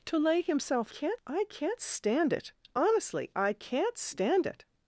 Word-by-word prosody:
To 330 - 0
lay 320 +2 +4
himself 280 - 0
can't! 395 +11 -3
I 365 +10 -1
can't 390 +11 -3
stand 275 - +1
it, - - -2 0.2
honestly, 435 -3 +2
I 200 +2 +3
can't 300 - -2
stand 375 -2 +1
it. - - -6
320 Hz, 160 wpm, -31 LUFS, 265-385 Hz, 0.2 s, lay